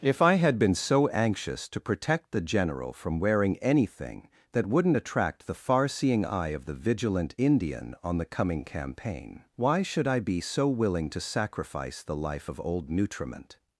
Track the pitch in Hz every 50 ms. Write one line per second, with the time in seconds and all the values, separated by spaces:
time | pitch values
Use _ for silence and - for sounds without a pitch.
0 | - 139 135 - 170 170 190 185 170 156 127 107 117 98 92 - - - 139 139
1 | 143 - - 110 113 113 101 - - 71 65 - - - - 104 _ - 104 -
2 | - - 160 165 _ _ - 110 85 78 110 101 92 82 71 65 62 64 62 -
3 | - 90 80 80 90 104 107 104 101 98 87 - - 127 143 151 113 - - -
4 | 69 60 53 50 - - _ _ _ _ - 120 104 98 117 170 180 180 156 113
5 | - - - 131 98 80 - _ - - 95 - - - 127 127 135 139 - -
6 | - 135 123 107 95 - 104 92 82 78 76 71 64 73 73 65 69 113 120 123
7 | 123 110 95 92 85 71 - - 127 143 147 123 95 76 64 58 58 58 64 -
8 | - 87 85 85 80 - - - 101 90 85 76 65 - - 82 69 67 67 -
9 | - 113 90 64 - 50 50 - - _ _ - 117 139 156 190 190 - - 165
10 | 143 139 131 127 104 - 92 87 - - - 147 139 143 131 113 113 101 90 85
11 | 80 76 - 87 - - - 120 107 107 - - 78 - - 73 67 64 - -
12 | - - 78 73 76 76 73 73 - - 71 - - 82 85 90 76 69 82 92
13 | 101 95 - - 80 64 58 64 - _ - _ _ _ _